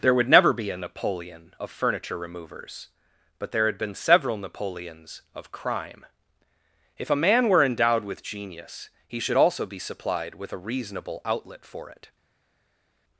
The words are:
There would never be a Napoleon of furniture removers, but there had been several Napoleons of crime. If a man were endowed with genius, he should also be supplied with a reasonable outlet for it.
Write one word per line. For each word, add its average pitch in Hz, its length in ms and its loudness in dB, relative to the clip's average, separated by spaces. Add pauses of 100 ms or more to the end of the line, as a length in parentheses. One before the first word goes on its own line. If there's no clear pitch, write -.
There 127 140 6
would 123 140 2
never 165 220 10
be 104 200 -4
a 90 60 -4
Napoleon 87 800 -6
of 101 120 -8
furniture 101 480 -2
removers, 85 720 -10 (500)
but - 140 -6
there 110 140 2
had 104 120 0
been 104 180 -4
several 143 420 4
Napoleons 87 880 -10 (120)
of - 160 -12
crime. 101 540 -8 (920)
If - 120 -8
a 143 80 4
man 220 320 4
were 170 160 6
endowed 117 400 2
with 98 180 -8
genius, 95 680 -10 (160)
he 120 140 -8
should 117 180 0
also 139 300 4
be 95 140 -12
supplied 87 560 -6
with 98 160 -8
a 98 60 -6
reasonable 95 680 -6
outlet 110 400 -6
for 80 240 -12
it. - 200 -20 (1080)